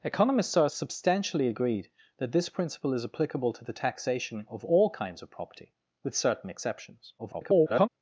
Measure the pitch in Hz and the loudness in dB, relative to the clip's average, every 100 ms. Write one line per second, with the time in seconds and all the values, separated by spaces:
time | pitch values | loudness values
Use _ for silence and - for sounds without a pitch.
0 | - - 233 269 - 180 147 - 143 - | -4 2 4 4 2 4 2 0 -8 0
1 | 180 190 190 160 127 107 123 107 95 _ | 2 2 0 0 0 2 0 0 -4 _
2 | _ _ 127 165 175 - 170 - 143 127 | _ _ 0 0 0 -4 -6 -4 -2 -2
3 | 117 - 156 139 120 - 120 113 131 - | -4 -4 -2 0 -2 -2 -10 -4 -4 -2
4 | - 127 - 110 107 110 113 170 208 - | -4 -4 -4 -10 -10 -10 2 4 4 0
5 | 95 85 - - 87 - - _ _ _ | -8 -8 -16 -12 -12 -12 -20 _ _ _
6 | 135 - 135 110 92 - 120 - - - | -6 0 0 0 -6 -6 -6 -6 -12 -20
7 | - _ 110 - - 190 156 - 208 _ | -20 _ -10 -10 2 4 4 4 2 _